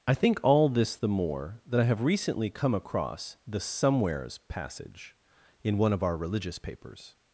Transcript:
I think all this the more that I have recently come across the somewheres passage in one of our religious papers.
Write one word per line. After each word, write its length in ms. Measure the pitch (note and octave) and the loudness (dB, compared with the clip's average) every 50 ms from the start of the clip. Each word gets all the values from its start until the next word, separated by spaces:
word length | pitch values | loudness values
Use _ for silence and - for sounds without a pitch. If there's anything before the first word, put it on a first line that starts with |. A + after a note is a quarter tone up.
| _ | _
I 80 | - C3+ | 0 2
think 240 | - - A#3 A3+ - | 4 4 2 2 4
all 260 | - C3 C#3 D3+ D#3 | 4 6 6 6 6
this 280 | C#3+ B2 A#2 A2+ - - | 4 4 2 2 2 0
the 120 | - - | -4 0
more 540 | G#2 G2+ G2 F2+ E2 D2 C2+ C#2+ E2 G#2+ A2+ _ | 0 2 2 0 0 -2 -4 -6 -8 -12 -14 _
that 160 | - A#2+ | -2 0
I 60 | A#2+ A#2+ | 2 2
have 180 | A#2+ A#2 G#2 | 2 2 2
recently 480 | A#2 D3 G3 G3+ - - - - A2+ G2+ | 2 0 0 0 -2 -4 -2 -2 -4 -4
come 240 | - - - C3+ A2+ | -4 -2 0 0 0
across 600 | F#2+ - - - G2 D2+ A#1+ - - - - - _ _ | 0 -2 -4 -4 -4 -2 -4 -6 -10 -14 -16 -16 _ _
the 140 | - G#2 G2+ | -6 -6 -6
somewheres 760 | - - - - - C#3 C#3 C3 G#2+ F2 D#2 C#2 B1+ A#1+ - | -6 -6 -4 0 2 2 4 4 2 0 0 -4 -6 -10 -14
passage 800 | - _ _ - G2 D#2 - - - - - G1+ - - - _ _ _ _ _ _ _ _ _ _ | -16 _ _ -10 -10 -8 -8 -10 -14 -16 -16 -16 -20 -20 -20 _ _ _ _ _ _ _ _ _ _
in 160 | - A2 G#2 | -2 0 2
one 140 | G2+ A2 G#2+ | 2 2 2
of 100 | G#2 F2+ | 2 2
our 140 | F#2+ F2+ E2+ | 0 0 0
religious 420 | D#2+ E2 E2 G2+ G#2+ F2+ F2+ E2+ | -2 -2 -2 -4 -4 -4 -6 -10
papers. 580 | - - - - _ - - - - - - _ _ _ _ | -10 -12 -12 -12 _ -16 -18 -18 -18 -20 -20 _ _ _ _